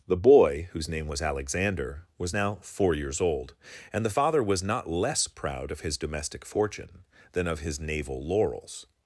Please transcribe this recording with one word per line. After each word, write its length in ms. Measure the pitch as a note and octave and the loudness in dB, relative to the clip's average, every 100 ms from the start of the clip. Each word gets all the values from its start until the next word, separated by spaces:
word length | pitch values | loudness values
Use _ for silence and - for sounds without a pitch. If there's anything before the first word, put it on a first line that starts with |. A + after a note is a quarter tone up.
| - | 0
The 100 | F2+ | 4
boy, 520 | A2+ C#3 E2 C#2+ F2 | 10 10 8 4 -6
whose 180 | E2+ D#2 | -6 -4
name 180 | D#2+ D2+ | -4 -4
was 140 | D2 | -4
Alexander, 840 | D#2 C#2 C2+ F2 G2+ F2+ C2+ D2 - _ | -2 -4 -4 -2 0 -2 -6 -10 -18 _
was 180 | F2 | -4
now 260 | G2+ G2+ G#2 | -2 -2 -4
four 340 | - - F#2+ | -14 2 2
years 260 | D2+ C#2 C2+ | 2 -2 0
old, 340 | F2+ C#2+ B1+ - - - - | 0 0 -6 -16 -20 -20 -8
and 120 | G#2 | -2
the 60 | A2 | 0
father 340 | G#2 D3 D#3 | 2 2 2
was 200 | G#2 G2 | 2 0
not 260 | G2 A#2 - | 0 -4 -2
less 380 | E2+ A#2+ - - | -2 0 0 -4
proud 440 | - D2+ C2 C#2 | -4 -6 -6 -8
of 100 | D#2+ | -6
his 160 | E2+ - | -6 -6
domestic 480 | D2+ D2+ - E2 | -6 -6 -8 -12
fortune 600 | - - G#2 - - - - - - | -6 -2 -2 -2 -16 -20 -20 -20 -6
than 140 | F2+ F2 | -4 -2
of 120 | D#2 | -4
his 200 | D#2+ D2 | -6 -6
naval 460 | D#2 D2+ C2+ C2 | -4 -4 -4 -6
laurels. 600 | D2 G2+ F#2 G#1+ - - - _ | 0 2 2 -2 -12 -18 -18 _